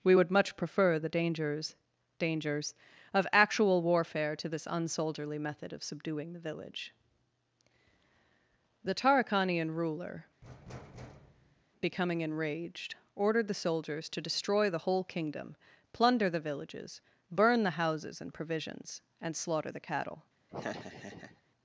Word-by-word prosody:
We 185 0 +9
would 185 -1 +7
much 200 0 +4
prefer 175 -1 +3
the 160 0 -3
dangers 160 -3 -1 0.4
dangers 150 -3 -1 0.4
of 195 -1 +4
actual 205 -3 +7
warfare 165 -3 +1
to 170 +2 -6
this 160 -1 -6
unsoldierly 155 -3 -3
method 150 -1 -7
of - - -11
subduing 155 +2 -7
the 165 -3 -8
village." - - -10 1.9
The 190 - -1
Tarakanian 195 -11 +3
ruler, 165 0 -5 1.6
becoming 175 -1 0
enraged, 155 +1 -4 0.2
ordered 215 +2 +2
the 205 - -1
soldiers 160 -3 -3
to 170 - -5
destroy 200 +6 +2
the 165 -3 -3
whole 185 +2 +1
kingdom, 160 -5 -7 0.4
plunder 235 -4 +5
the 170 -1 -2
villages, 150 -2 -8 0.3
burn 225 +5 +6
the 185 - +2
houses 160 -2 -2
and - - -11
provisions, 160 -1 -7 0.2
and 165 -2 -5
slaughter 155 -3 -2
the - - -11
cattle. - - -5
165 Hz, 120 wpm, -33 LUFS, 155-185 Hz, 1.9 s, We